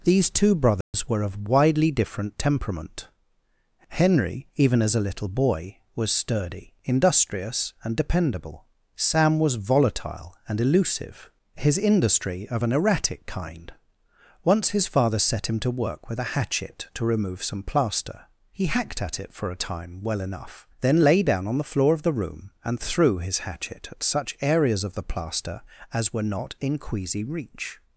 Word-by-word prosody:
These 180 0 +5
two 205 0 +5
brothers 105 - +1
were 110 -3 0
of 105 0 -5
widely 155 +5 +5
different 105 -5 -3
temperament. 120 - -3 0.8
Henry, 160 -7 +2
even 130 -5 +4
as 110 +1 +2
a 110 -3 +1
little 100 +1 -5
boy, 100 -4 -1 0.2
was 110 -3 0
sturdy, 100 -5 -2
industrious, 125 - +2
and 115 0 -4
dependable. 155 -1 -2 0.3
Sam 155 0 +4
was 155 -6 +2
volatile 110 - 0
and 110 -1 -3
elusive; 155 +10 +1 0.3
his 150 +3 +2
industry 110 - +2
of 120 -3 -3
an 120 0 +1
erratic 175 +6 +1
kind. 85 -1 -11 0.7
Once 195 +5 +4
his 205 -2 +1
father 115 -5 +2
set 110 +2 +2
him 110 -1 -1
to 125 +1 -2
work 115 - -5
with 115 - -6
a 125 - -3
hatchet - - -3
to - - -5
remove 105 -5 -1
some 100 - -4
plaster. 125 -3 -2 0.3
He 190 -2 -1
hacked 245 - -2
at 95 - -4
it - - -11
for - - -5
a 85 -1 -5
time 90 +2 -14
well 110 -2 -3
enough, 95 0 -10
then 145 +5 +5
lay 170 +8 +6
down 95 - +1
on 125 +5 -1
the 145 -2 -4
floor 140 +3 +4
of 150 - -6
the 170 - +2
room 95 - -6
and 115 0 -3
threw 160 - +2
his 90 +2 -2
hatchet - - -9
at - - -9
such 145 -1 0
areas 140 -9 +2
of 100 -3 -6
the - - -7
plaster - - -6 0.3
as 115 -1 -1
were 105 -2 -2
not 95 - -6
in 140 +2 -2
queasy 105 -5 -5
reach. 155 +5 -8
115 Hz, 165 wpm, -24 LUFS, 100-150 Hz, 0.8 s, lay